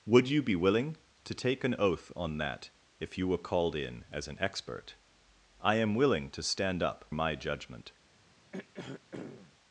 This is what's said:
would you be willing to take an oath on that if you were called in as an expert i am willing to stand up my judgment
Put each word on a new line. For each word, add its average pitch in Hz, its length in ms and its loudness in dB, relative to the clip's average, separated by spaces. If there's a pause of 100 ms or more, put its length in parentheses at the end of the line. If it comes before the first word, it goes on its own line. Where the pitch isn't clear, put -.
would 123 240 8
you 147 140 2
be 117 140 2
willing 110 420 4 (280)
to 107 100 -6
take 127 280 -2
an 123 120 0
oath - 400 2
on 80 240 -4
that 71 320 -4 (280)
if - 200 -6
you 92 80 0
were 90 100 2
called 85 380 0
in 62 360 -6
as 73 160 -8
an 73 120 -12
expert - 560 -6 (640)
i 107 160 2
am 110 180 2
willing 107 360 2
to - 120 -10
stand 92 400 -2
up - 300 -4
my 78 240 -2
judgment 69 560 -8 (1800)